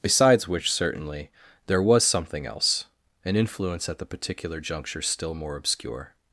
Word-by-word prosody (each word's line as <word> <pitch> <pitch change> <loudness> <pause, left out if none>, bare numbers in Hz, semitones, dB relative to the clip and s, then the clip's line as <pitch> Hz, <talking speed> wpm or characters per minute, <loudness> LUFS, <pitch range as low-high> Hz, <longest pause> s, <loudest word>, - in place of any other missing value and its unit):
Besides 130 -3 +6
which, 85 -3 -1
certainly, 75 -1 -3 0.4
there 95 -1 +2
was 115 +4 +6
something 75 - +1
else - - +2 0.4
an 95 +2 -1
influence 95 -5 -2
at - - -8
the - - -9
particular 80 -3 -8
juncture - - -7
still 80 -1 -2
more 75 -2 -8
obscure. 75 +1 -4
85 Hz, 150 wpm, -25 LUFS, 75-100 Hz, 0.4 s, Besides